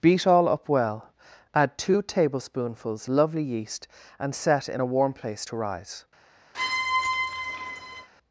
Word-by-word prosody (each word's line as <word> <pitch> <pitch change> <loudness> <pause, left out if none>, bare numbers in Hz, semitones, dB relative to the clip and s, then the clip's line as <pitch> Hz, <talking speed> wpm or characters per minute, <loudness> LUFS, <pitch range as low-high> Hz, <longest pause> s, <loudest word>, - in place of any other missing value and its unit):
Beat 175 +3 +6
all 175 -1 +8
up 155 0 0
well; 115 -7 0 0.4
add 145 -3 +3
two 195 +2 +2
tablespoonfuls 125 - -3
lovely 155 +4 +3
yeast 115 -6 -6 0.3
and 140 0 -4
set 145 -2 +2
in 130 - -3
a - - +2
warm 135 +2 +2
place 110 -5 -8
to 115 - -8
rise. 100 -4 -7
135 Hz, 125 wpm, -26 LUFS, 115-155 Hz, 0.4 s, all